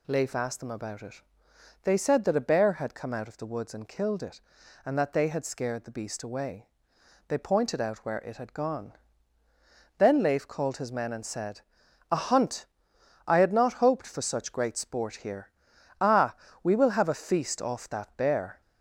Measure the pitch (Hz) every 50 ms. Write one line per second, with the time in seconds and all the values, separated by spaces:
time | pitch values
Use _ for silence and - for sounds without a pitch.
0 | _ - 139 135 135 123 - 127 120 127 - - - 120 113 110 117 110 107 104
1 | 107 98 - - _ _ _ _ _ _ _ _ - - _ _ _ 190 190 190
2 | - - 277 269 202 185 156 147 123 - 151 175 208 208 175 - 156 117 - -
3 | - 127 123 110 110 113 - - 113 110 117 117 113 - - 110 110 - - -
4 | 202 214 208 185 135 95 - - _ _ _ _ - - - - _ 135 135 143
5 | 143 143 - 156 151 156 151 165 - - - - 127 120 117 113 _ 120 117 120
6 | 107 104 - - - 117 120 135 139 127 92 101 _ _ _ _ _ _ _ _
7 | _ _ _ _ _ _ 147 143 - - 190 208 240 226 - 131 117 110 110 -
8 | _ 113 110 - - - 117 - 123 113 _ - 147 160 156 127 101 107 - _
9 | _ _ _ _ _ _ _ _ _ _ _ _ _ _ _ _ _ _ _ _
10 | 196 240 294 294 208 151 139 139 - - - - 143 135 131 - 143 120 127 123
11 | 117 117 117 110 113 - - 120 107 104 104 - _ _ _ _ _ _ _ _
12 | _ _ - 160 - - 240 269 233 - - - - _ _ _ _ _ _ _
13 | _ _ _ _ _ - 170 170 190 180 196 226 247 247 - - 240 247 262 -
14 | - - - 151 - - - 117 - - - 131 120 117 - - - _ - 123
15 | 113 107 - - - 107 98 98 98 _ _ _ _ _ _ _ _ _ - _
16 | 185 208 220 202 147 117 - _ - - - _ _ 175 196 220 269 247 196 220
17 | 202 160 147 - - - 185 170 143 - - - - 120 123 120 - - - 107
18 | 104 _ _ - 123 143 147 113 92 92 - _ _ _ _ _